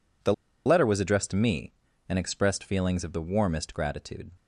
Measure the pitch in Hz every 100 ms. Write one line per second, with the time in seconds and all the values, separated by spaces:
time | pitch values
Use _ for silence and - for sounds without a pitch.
0 | _ _ - 101 _ _ 135 175 127 101
1 | 92 101 - 95 117 80 - _ _ _
2 | - 92 - - 98 - - 98 92 90
3 | 85 82 80 101 101 78 - - 76 71
4 | - - - 87